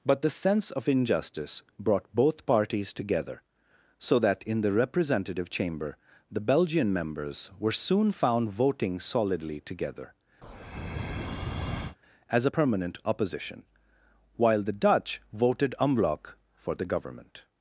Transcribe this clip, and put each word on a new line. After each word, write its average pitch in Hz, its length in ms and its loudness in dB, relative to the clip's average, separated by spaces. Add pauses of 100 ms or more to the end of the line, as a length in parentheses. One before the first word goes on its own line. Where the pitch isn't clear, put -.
But 135 180 2
the 156 80 2
sense 202 420 0
of 131 160 -4
injustice 117 760 0 (140)
brought 101 380 0
both 135 300 2
parties 107 480 2
together, 82 500 -2 (560)
so - 200 2
that 101 240 2
in 110 180 -2
the 104 100 2
representative 104 760 0
Chamber 78 480 -4 (340)
the 104 100 -4
Belgian 143 520 2
members 76 680 -4
were 107 140 0
soon 202 400 2
found 117 360 2
voting 101 500 0
solidly 85 600 -2
together, 73 540 -8 (2250)
as 120 160 2
a 139 40 2
permanent 113 580 0
opposition, 98 580 -4 (720)
while 110 260 4
the 104 120 -2
Dutch 147 500 2 (100)
voted 123 480 2
en 139 140 2
bloc 85 420 0 (220)
for 82 160 -4
the 95 100 -4
government. 73 600 -6 (140)